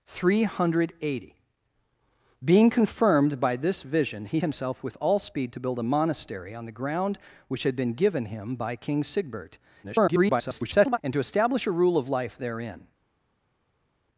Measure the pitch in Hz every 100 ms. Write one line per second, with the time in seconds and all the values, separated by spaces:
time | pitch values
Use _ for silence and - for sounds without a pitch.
0 | _ - 180 214 214 - 175 165 165 -
1 | 151 131 92 _ _ _ _ _ _ _
2 | _ _ _ _ 131 190 226 240 214 -
3 | 220 151 143 135 131 123 160 196 135 160
4 | 135 104 98 160 165 - 131 131 127 -
5 | 156 202 - 151 123 127 123 120 117 147
6 | 165 147 - 101 90 117 113 110 135 160
7 | 196 202 - - _ 131 139 127 120 120
8 | 202 165 107 110 101 123 117 120 - 147
9 | 139 214 165 110 82 - _ _ 95 220
10 | 190 175 196 120 - - 113 202 208 240
11 | 143 139 127 202 233 254 226 170 180 170
12 | 127 131 120 - 123 117 117 82 90 _
13 | _ _ _ _ _ _ _ _ _ _
14 | _